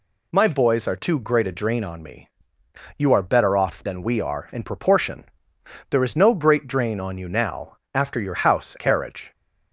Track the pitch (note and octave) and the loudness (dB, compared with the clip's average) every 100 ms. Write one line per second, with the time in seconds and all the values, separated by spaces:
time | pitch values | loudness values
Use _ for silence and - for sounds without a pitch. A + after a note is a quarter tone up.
0 | _ _ _ F3+ G#3+ C#3+ A#2+ A#2 A2 F#2+ | _ _ _ 2 2 4 2 2 -2 -4
1 | - D#3 A2 A#2+ G2 F2 G#2+ A#2+ F#2+ E2 | -2 -2 0 0 0 -2 -2 -2 -4 -8
2 | D2+ B1+ - _ _ _ _ - - - | -14 -18 -20 _ _ _ _ -20 -20 -2
3 | C#3+ A2+ F2+ B2 G2+ G2 F#2 - G#2 F#2 | 2 2 4 2 4 2 0 -2 -8 -6
4 | F#2+ A#2+ D2 D2 - A#2+ - G#2+ - G3 | -4 -2 -2 -6 -8 -10 -8 -2 2 2
5 | - - - _ _ _ - - - C#3 | 0 -10 -16 _ _ _ -20 -20 -2 0
6 | B2+ D3+ G#3 G3 D3+ D3+ C3 C3+ A#2 G2+ | 0 4 4 4 2 2 0 -2 -2 -2
7 | F#2+ F#2+ F2+ G2+ G#2 C2+ D#2+ _ _ C3+ | -6 -6 -4 -2 -2 -4 -12 _ _ -4
8 | C#3 - G2 F2 D#3 F2+ - - C#3+ F#2+ | -2 -4 -4 0 2 0 -2 -4 0 0
9 | B1+ - - _ _ _ _ | -2 -12 -20 _ _ _ _